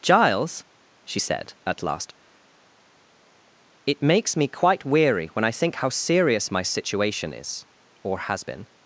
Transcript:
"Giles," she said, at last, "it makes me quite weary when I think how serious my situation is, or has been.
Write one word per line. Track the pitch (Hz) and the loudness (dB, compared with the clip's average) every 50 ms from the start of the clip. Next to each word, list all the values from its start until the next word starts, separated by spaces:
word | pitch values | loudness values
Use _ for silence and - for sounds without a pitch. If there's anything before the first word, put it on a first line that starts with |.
"Giles," | - - 175 220 226 147 101 98 139 170 - - - _ _ _ _ _ _ _ _ | 6 6 6 6 6 4 2 0 -2 -4 -8 -14 -16 _ _ _ _ _ _ _ _
she | - - - | -8 -6 -6
said, | - - - - - - - _ _ | -4 -4 -4 -6 -6 -12 -18 _ _
at | 92 90 - | -6 -4 -4
last, | - 78 73 85 - - - _ _ _ _ _ _ _ _ _ _ _ _ _ _ _ _ _ _ _ _ _ _ _ _ _ _ _ _ _ _ _ _ _ _ | -4 -4 -4 -4 -8 -14 -14 _ _ _ _ _ _ _ _ _ _ _ _ _ _ _ _ _ _ _ _ _ _ _ _ _ _ _ _ _ _ _ _ _ _
"it | - 143 _ 143 | -4 -2 _ 4
makes | 147 165 214 220 - - | 4 4 4 2 0 0
me | 165 143 | 0 0
quite | 131 - - - 180 190 - - | 0 0 2 2 2 2 2 0
weary | 135 139 160 156 143 113 90 80 82 - | 2 2 4 4 4 2 0 -2 -4 -2
when | 113 110 | 0 0
I | 113 | 0
think | 117 - 170 170 - | 0 0 -2 -2 -2
how | - - 131 | -2 -4 -4
serious | - - - - 165 185 180 147 117 104 - - | -2 -4 -2 0 2 2 4 2 2 0 -2 -2
my | 98 92 | -2 -2
situation | 92 - - 104 - - - 98 104 107 101 - - 80 64 | -2 -2 -4 -4 -4 -4 -2 0 0 0 0 -4 -6 -8 -8
is, | 57 71 - - - - _ _ _ _ _ _ _ - | -10 -12 -12 -12 -14 -14 _ _ _ _ _ _ _ -6
or | 98 95 92 | -4 -4 -4
has | - - 101 92 | -2 -4 -4 -4
been. | - - 65 78 113 _ _ _ _ | -4 -10 -12 -12 -14 _ _ _ _